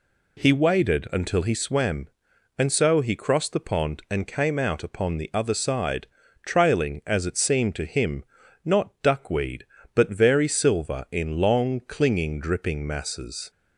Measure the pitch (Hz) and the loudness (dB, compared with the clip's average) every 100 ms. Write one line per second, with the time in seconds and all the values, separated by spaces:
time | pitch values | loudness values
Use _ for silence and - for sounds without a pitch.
0 | _ _ _ - 139 139 160 190 120 76 | _ _ _ 2 4 4 4 2 2 0
1 | - 92 90 95 92 113 - 139 123 73 | 0 -4 0 0 0 -4 -2 -2 0 -2
2 | 69 _ _ _ _ - 139 - 151 160 | -8 _ _ _ _ -4 -2 2 2 2
3 | 120 98 - 143 - - - 87 76 76 | 0 -4 0 0 0 -6 -2 -2 -2 -4
4 | _ 101 92 - 151 147 123 78 - - | _ -4 -4 -2 -2 -2 -2 -4 -8 -4
5 | 92 80 78 104 113 107 - 131 82 65 | -4 -2 -4 -4 -2 -2 -2 -2 -2 -4
6 | - _ _ _ - 175 175 101 73 73 | -8 _ _ _ -2 2 4 2 0 -6
7 | - 104 90 - - 135 113 85 78 143 | -2 -2 -2 -2 0 2 0 -2 -4 -2
8 | 101 69 - _ - _ 160 196 - _ | 0 -4 -10 _ -20 _ 0 0 0 _
9 | 143 139 - 78 67 64 - - - - | 0 0 -2 -2 -2 -8 -16 -20 -2 2
10 | 120 101 113 139 151 - 147 92 76 65 | 2 4 4 6 2 2 2 2 -2 -8
11 | 65 87 80 78 98 123 127 127 - - | -4 -4 -2 0 2 2 0 -4 -8 0
12 | 143 98 78 76 80 87 90 76 73 73 | 2 2 0 -4 -2 -2 -2 -4 -4 -6
13 | - - 60 - - _ _ | -8 -10 -12 -12 -16 _ _